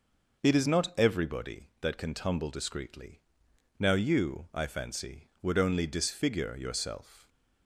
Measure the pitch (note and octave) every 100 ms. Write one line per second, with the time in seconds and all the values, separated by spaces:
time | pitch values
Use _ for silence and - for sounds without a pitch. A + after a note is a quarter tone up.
0 | _ _ _ _ C#3+ C#3+ C#3 E3 F3 -
1 | A2+ F2+ D#2+ C2 A#1 G#1 - _ D#2+ -
2 | E2 D2 F#2+ F2 D#2 C#2 - D2 B1+ C2
3 | C2 - _ _ _ _ _ _ G2+ F#2+
4 | A#2 D#3+ D#2+ C#2+ E2 - D2+ - B1 -
5 | - C#2 - _ F#2 F#2 F#2 F2+ E2 E2
6 | - - D3 E2+ A#1 C2 B1+ - - G1+
7 | - - _ _ _ _